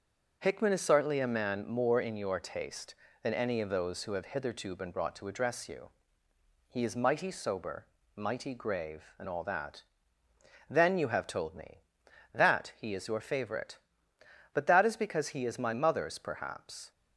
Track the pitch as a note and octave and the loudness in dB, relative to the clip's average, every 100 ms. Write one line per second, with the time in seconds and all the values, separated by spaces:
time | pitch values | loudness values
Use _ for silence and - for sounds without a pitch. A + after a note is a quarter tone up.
0 | _ _ _ _ F#3+ F#3+ G#3+ F#3 - D3 | _ _ _ _ 0 2 0 2 6 6
1 | C#3+ C#3+ B2+ A2+ G#2 G2+ - A#2+ A#2+ A#2+ | 6 2 2 2 0 -2 -2 0 4 4
2 | A2+ G#2+ G2 F#2 - F2 C#2+ - - - | 2 -2 -2 -2 -2 -6 -6 -8 -14 -18
3 | - _ A#2+ A2 B2 A#2+ G2+ F#2+ F2+ F2+ | -20 _ -2 0 0 0 0 0 0 -4
4 | - G2 F2 C#3 C3 - G2+ F2+ F#2 F2 | -4 -4 -4 -4 -4 -6 -8 -6 -6 -4
5 | D#2+ - G2 G2 B2 - - C2+ - _ | -4 -4 -10 -2 -2 -2 -12 -14 -16 _
6 | _ _ _ _ _ _ _ B2+ A#2 A#2+ | _ _ _ _ _ _ _ -2 -2 2
7 | B2+ D3+ F#3+ F3 - F#2+ E2 D2+ - _ | 2 2 -4 -6 -4 -4 -4 -8 -12 _
8 | _ - G#2 B2 C#3+ A#2+ A2+ F#2 D#2 D#2 | _ -6 -4 -4 -6 -6 -4 -2 -4 -10
9 | - - F#2 F2 E2+ F2+ D2 - _ _ | -18 -12 -8 -6 -4 -4 -6 -12 _ _
10 | _ _ _ _ - - - C#3 E3+ F#3 | _ _ _ _ -20 -20 0 4 6 4
11 | C3+ G#2+ - G2+ D#2+ D#2+ - - _ _ | 2 2 0 -4 -4 -8 -16 -20 _ _
12 | - - - A2 E3+ A#2 - - A2+ F#2+ | -20 -20 -12 4 4 4 -2 -10 -6 -4
13 | - G#2+ - C#3 A#2+ G#2+ - - _ _ | -2 -4 -2 -4 -2 -6 -8 -16 _ _
14 | _ _ - - - F#3+ - F3+ A3 A3 | _ _ -20 -20 -4 0 6 8 6 0
15 | G#3+ D#3+ C#3+ C#3+ A#2+ A2 A#2 A2+ D#3+ B2+ | -2 -2 -2 -2 -2 0 -2 2 2 2
16 | D#2 - - D2 C2+ - - - - _ | -4 -6 -8 -6 -8 -10 -14 -16 -16 _
17 | _ | _